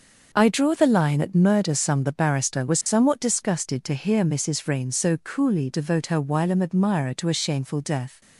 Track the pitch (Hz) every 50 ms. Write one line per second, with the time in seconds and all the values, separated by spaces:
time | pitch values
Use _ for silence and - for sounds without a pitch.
0 | _ _ _ _ _ _ _ 208 214 226 - - 277 302 330 - 311 269 226 185
1 | 156 147 147 143 - - - 175 180 196 208 208 196 165 147 - - - 147 139
2 | 131 143 143 - 160 151 143 135 131 - - 135 127 127 165 - - - 220 220
3 | 247 285 285 - - 240 - - - 214 175 156 - - 143 127 _ - 147 135
4 | - 190 214 220 190 156 147 139 - - 151 - - 156 143 135 127 127 127 -
5 | - 175 165 160 _ - - - 277 269 214 165 135 131 - 160 147 151 170 165
6 | - - 170 156 143 139 147 156 165 175 185 185 185 170 - 185 196 208 202 160
7 | 135 127 127 - - 170 160 - - - 147 139 131 - 156 147 143 - 156 131
8 | 127 135 - _ _ _ _